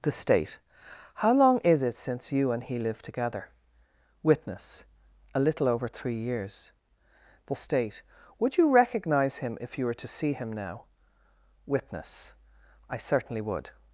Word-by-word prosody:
The - - +1
State: - - +3 0.6
"How 215 +1 +3
long 260 -1 +7
is 165 - +4
it 120 -2 0
since 125 +3 -2
you 135 -2 +2
and 120 +1 -3
he 125 -2 -6
lived 115 -1 -4
together?" 120 -6 -5 0.7
Witness: - - 0 0.5
"A 135 - +1
little 150 -1 +2
over 120 -1 0
three 120 0 -6
years." 110 -4 -5 0.8
The - - -3
State: 115 -5 0 0.4
"Would 245 +7 0
you 335 -4 +6
recognize 180 - +4
him 120 -2 -5
if 120 - -11
you 130 - -2
were 120 -1 -3
to - - -3
see 150 -2 +3
him 125 -5 -7
now?" 100 -2 -9 0.8
Witness: - - -5 0.5
"I - - -6
certainly 110 -2 0
would." 105 - -6
125 Hz, 150 wpm, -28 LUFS, 115-160 Hz, 0.8 s, long